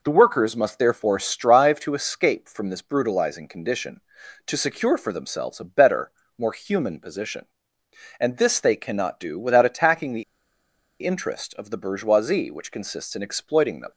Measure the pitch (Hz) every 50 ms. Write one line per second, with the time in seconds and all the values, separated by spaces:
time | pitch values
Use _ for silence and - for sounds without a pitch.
0 | _ 147 147 180 240 233 - 139 110 110 113 117 107 104 - _ 123 117 117 -
1 | - 107 98 98 - - - - - 120 117 127 139 147 151 - - 156 143 143
2 | - - - _ - 151 104 - _ - - - 104 95 92 90 - _ 143 139
3 | 123 117 98 90 82 76 73 82 78 67 - 90 82 104 123 - - - - _
4 | _ _ _ - - - - _ _ - - 139 - 143 - - - 240 339 -
5 | - 117 90 82 67 - - - 64 62 - - - 87 _ - 139 120 98 60
6 | - - _ _ _ _ _ - 117 110 - - - - 202 190 139 98 80 -
7 | - 92 78 95 107 - - - _ _ _ _ _ _ _ _ _ _ _ -
8 | - - - _ 123 123 123 - 226 240 - - - 131 107 - - - 107 98
9 | 95 85 - _ - 82 76 90 117 127 120 120 123 123 - - 165 160 165 160
10 | 160 135 120 113 107 _ _ _ _ _ _ _ _ _ _ _ _ _ _ _
11 | - 180 185 - - - - - - - - - 104 104 110 92 104 95 98 98
12 | 110 110 107 107 110 135 190 180 - - - 76 - - - 113 95 - - 82
13 | - - - 104 101 - - - _ _ 151 156 151 120 85 65 58 - _